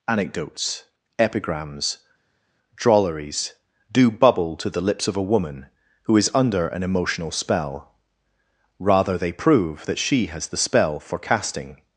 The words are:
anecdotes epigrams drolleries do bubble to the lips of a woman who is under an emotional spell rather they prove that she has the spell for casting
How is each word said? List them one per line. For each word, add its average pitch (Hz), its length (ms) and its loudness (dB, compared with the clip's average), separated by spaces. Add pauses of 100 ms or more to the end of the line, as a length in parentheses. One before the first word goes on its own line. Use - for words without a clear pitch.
anecdotes 90 760 -4 (340)
epigrams 78 800 -2 (760)
drolleries 85 760 0 (380)
do 120 200 6
bubble 92 460 4
to - 120 -6
the 90 120 -4
lips 98 260 0
of 101 100 -2
a 98 60 -2
woman 82 440 -2 (360)
who 110 140 4
is 101 180 4
under 104 320 2
an 90 160 -6
emotional 87 480 -2
spell 73 640 -6 (840)
rather 95 380 2
they 87 160 -4
prove 87 540 2
that 87 140 -4
she 123 280 0
has 80 200 -10
the 87 100 -10
spell 82 420 0
for - 200 -8
casting 73 580 -4 (200)